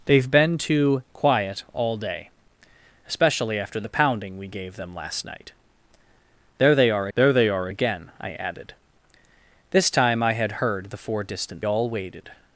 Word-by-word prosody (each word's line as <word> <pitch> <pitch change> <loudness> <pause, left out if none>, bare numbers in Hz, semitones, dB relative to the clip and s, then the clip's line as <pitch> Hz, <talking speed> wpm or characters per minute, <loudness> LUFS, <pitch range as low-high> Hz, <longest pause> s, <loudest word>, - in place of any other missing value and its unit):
"They've 135 -2 +5
been 155 +4 +5
too 145 -3 +1
quiet 105 -9 +1
all 115 -2 -2
day 110 - -7 0.8
especially 110 -2 +1
after 100 +2 -6
the 110 +1 -10
pounding 105 -11 0
we 100 0 -11
gave 95 -2 -11
them 90 -2 -11
last 85 - -6
night." - - -15 1.1
"There 145 +3 +6
they 125 -4 +6
are 100 -2 -1
there 135 +3 +5
they 120 -4 +5
are 95 -2 -2
again," 100 -2 -3
I - - -9
added. - - -9 1.0
This 190 -1 +5
time 120 -4 +3
I 115 0 +3
had 110 -2 -2
heard 100 -4 -3
the - - -10
four 110 -2 -5
distant 95 -2 -7
all 110 +3 0
waited. 95 -5 -9
110 Hz, 165 wpm, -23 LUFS, 100-130 Hz, 1.1 s, There